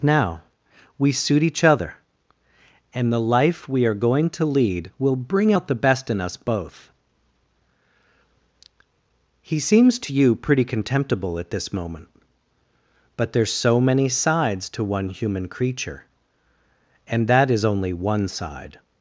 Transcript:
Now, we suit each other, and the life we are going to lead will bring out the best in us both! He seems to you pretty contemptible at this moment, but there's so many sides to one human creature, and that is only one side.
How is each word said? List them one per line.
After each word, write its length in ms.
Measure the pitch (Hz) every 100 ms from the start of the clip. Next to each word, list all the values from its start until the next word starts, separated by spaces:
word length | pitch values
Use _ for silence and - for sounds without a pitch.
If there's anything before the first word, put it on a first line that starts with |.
Now, 380 | 143 151 98 82 _ _ _ _ _ -
we 140 | 139
suit 320 | 131 - 147
each 200 | 160 -
other, 320 | 165 139 85 - _ _ _ _ _ _ _ _ _
and 180 | 127 123
the 80 | 117
life 480 | 113 120 151 170 -
we 160 | 131
are 80 | 117
going 360 | 104 117 135 165
to 140 | -
lead 460 | 156 139 113 90 90 _
will 160 | 135
bring 380 | 131 123 196 214
out 160 | 196 -
the 80 |
best 340 | 123 135 127 -
in 120 | 104
us 160 | 90 -
both! 540 | - 110 80 - - _ _ _ _ _ _ _ _ _ _ _ _ _ _ _ _ _ - _ _ _ _ _ _ _
He 180 | - 156
seems 400 | - 214 247 240
to 120 | -
you 240 | 135 135
pretty 300 | 113 - 135
contemptible 760 | 123 113 101 139 - 113 90 85
at 120 | 87
this 220 | 98 -
moment, 360 | 98 85 80 - _ _ _ _ _ _ _ _ _ _ -
but 160 | 117
there's 200 | 123 110
so 280 | - 120 120
many 280 | 127 131 135
sides 600 | 120 - 165 135 98 -
to 120 | -
one 260 | 104 98 98
human 380 | 92 107 95 90
creature, 580 | - 127 127 - 69 _ _ _ _ _ _ _ _ _ _ -
and 200 | 117 113
that 220 | 127 135
is 140 | 113
only 280 | 110 101 95
one 340 | 87 98 107 98
side. 520 | - 82 69 71 - _ _